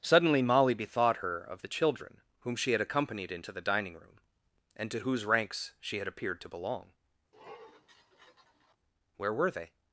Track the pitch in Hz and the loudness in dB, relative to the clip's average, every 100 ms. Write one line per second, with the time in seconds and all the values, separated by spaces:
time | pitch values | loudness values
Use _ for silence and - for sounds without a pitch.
0 | - 170 170 143 123 127 135 110 107 117 | 8 6 8 4 6 6 6 2 -2 2
1 | 120 113 92 87 92 92 98 - 160 120 | 2 2 -4 -6 -8 -12 -10 0 0 0
2 | - - _ _ 123 120 - 110 104 147 | -12 -18 _ _ -8 -4 0 0 0 -2
3 | 147 110 92 87 - 92 90 101 98 82 | -2 -6 -8 -10 -10 -6 -2 0 -2 -12
4 | - 90 _ _ _ _ _ - 110 113 | -20 -20 _ _ _ _ _ -10 -6 -4
5 | 127 127 104 113 107 - - _ - 104 | -2 -2 4 2 2 -10 -14 _ -8 -6
6 | 98 - 104 87 - 87 92 117 - _ | -6 -6 -6 -6 -10 -10 -8 -8 -10 _
7 | _ _ _ _ - - - - _ - | _ _ _ _ -20 -20 -20 -20 _ -20
8 | _ _ - _ _ _ _ _ _ _ | _ _ -20 _ _ _ _ _ _ _
9 | _ - 101 110 180 87 85 _ _ | _ -6 -4 0 -2 -2 -12 _ _